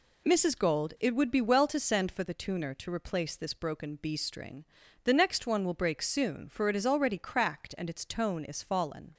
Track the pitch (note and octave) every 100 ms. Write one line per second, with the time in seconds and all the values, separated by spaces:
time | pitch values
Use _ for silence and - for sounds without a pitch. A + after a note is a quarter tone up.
0 | _ _ - F4 - - F#3 D3+ D#3 -
1 | B3 A#3+ C4+ C4 A3 B3+ D4 D4+ - G#3
2 | F#3 - F#3 E3+ - F#3 C#3+ C3+ - F3
3 | - F#3 D#3 - D#3+ - E3 D#3 D3 D3
4 | D#3 D#3 - - - C3+ - _ - _
5 | - C4+ F#4 - - G#3+ F#3 F3 F3 D#3
6 | - - A#3+ C#3+ - - G#3 G3+ A3+ D4
7 | C4+ F#3+ - C4 G3+ - - - E3+ -
8 | - - A3 E3+ D3 - - F#3 D#3 -
9 | -